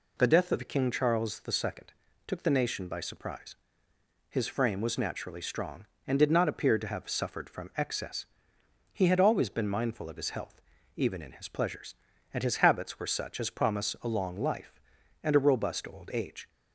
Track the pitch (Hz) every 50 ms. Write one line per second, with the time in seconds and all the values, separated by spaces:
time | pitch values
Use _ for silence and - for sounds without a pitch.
0 | _ _ _ - 127 120 143 175 180 - 151 135 120 - - 143 131 127 113 -
1 | - 120 117 110 113 107 - - _ - - - - 98 - - - - _ _
2 | _ _ _ _ _ - - - - 170 143 135 123 117 - - 95 87 87 85
3 | - - - - - 104 71 - - - - _ _ _ _ _ _ _ _ _
4 | _ _ _ _ _ _ - 131 117 - - - 131 117 98 98 107 117 - -
5 | 113 90 82 - - 92 85 87 - - - - 98 80 71 82 104 _ _ _
6 | _ - 139 139 151 139 160 170 180 160 - - - 135 113 107 110 98 104 92
7 | - - - - 107 90 - - 78 - - - 87 90 _ - 147 - - -
8 | - - - - - _ _ _ _ _ _ _ _ _ _ _ _ _ _ -
9 | 190 175 185 180 185 214 233 202 131 98 - 117 104 104 101 107 120 117 - -
10 | 85 80 78 82 78 - - - - - - - _ _ - _ _ _ _ -
11 | 139 117 95 87 76 67 - - - - - - 120 90 - - - - - _
12 | _ _ _ _ _ _ - 127 120 127 - - - 170 113 90 92 - - _
13 | 87 - - - - - - - 117 - _ - 139 113 104 104 101 - - -
14 | - 120 113 104 95 90 90 95 123 151 120 - - - _ _ _ _ _ _
15 | _ _ _ _ - 156 147 143 131 147 135 117 104 90 85 - - - - -
16 | 90 - 123 120 98 80 - - - _ _ _ _ _